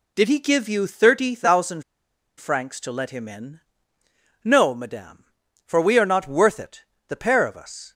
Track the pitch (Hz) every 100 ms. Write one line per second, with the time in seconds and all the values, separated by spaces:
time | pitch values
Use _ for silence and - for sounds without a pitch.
0 | _ - 214 285 285 285 214 208 190 -
1 | 220 262 254 233 175 180 170 170 - _
2 | _ _ _ _ - 139 131 - - 123
3 | 131 127 110 104 123 160 _ _ _ _
4 | _ _ _ _ 214 277 160 120 120 110
5 | 87 90 _ _ _ _ _ 170 170 240
6 | 196 190 143 139 208 - 95 - _ _
7 | _ 143 220 254 127 90 - - -